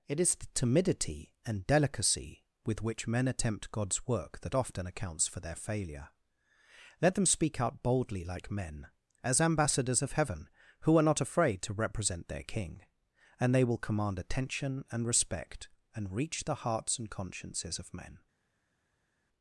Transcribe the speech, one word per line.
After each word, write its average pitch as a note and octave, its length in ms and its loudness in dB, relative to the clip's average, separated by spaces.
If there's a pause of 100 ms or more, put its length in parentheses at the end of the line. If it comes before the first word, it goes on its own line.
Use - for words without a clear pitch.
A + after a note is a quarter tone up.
It D3 120 -2
is - 160 4
the - 180 -10
timidity A#2+ 800 2 (100)
and G#2 220 -4
delicacy - 800 2 (200)
with A2 160 0
which A2+ 260 -4
men B2 200 2
attempt A#2 440 -2
God's - 360 -2
work - 320 -4
that - 160 -6
often G#2 320 -2
accounts E2+ 400 -4
for - 120 -8
their E2 160 -8
failure. E2+ 540 -8 (920)
Let F3+ 140 6
them F#3+ 120 4
speak - 340 2
out - 220 -2
boldly A#2+ 420 2
like F2+ 260 -8
men, E2 360 -6 (360)
as - 160 4
ambassadors D3 600 2
of C#3 120 -4
Heaven, G2 360 -2 (320)
who D#3+ 160 6
are D#3 100 8
not D3+ 140 4
afraid D#3 420 2
to - 100 -6
represent G2 540 -2
their D2 160 -6
King, E2+ 420 -6 (540)
and B2 140 4
they C3 100 6
will A#2+ 140 2
command G#2 420 0
attention C3+ 720 -4
and A#2 140 -2
respect, - 640 -2 (260)
and G2+ 160 -6
reach B2+ 320 -4
the D3+ 120 -2
hearts - 440 -2
and A2 100 -8
consciences - 680 -8
of - 140 -14
men. E2 280 -16 (1200)